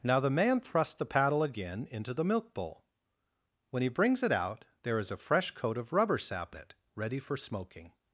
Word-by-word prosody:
Now 130 +2 +5
the 140 +1 +2
man 205 - +4
thrusts 165 -9 0
the - - -3
paddle 140 +2 +4
again 110 - -5
into 110 +1 -6
the 160 +5 -1
milk 225 +3 0
bowl. - - -8 0.8
When 125 -1 -1
he 130 - +2
brings 240 - +3
it 240 - +3
out 110 - 0 0.2
there 115 -2 0
is 100 - -5
a - - -5
fresh - - +2
coat 115 +1 -3
of 120 +3 -7
rubber 210 +2 +4
sap 85 -3 -4
it - - -16 0.2
ready 110 +5 -3
for 140 +1 -5
smoking. 95 -9 -9
130 Hz, 205 wpm, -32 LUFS, 110-165 Hz, 0.8 s, Now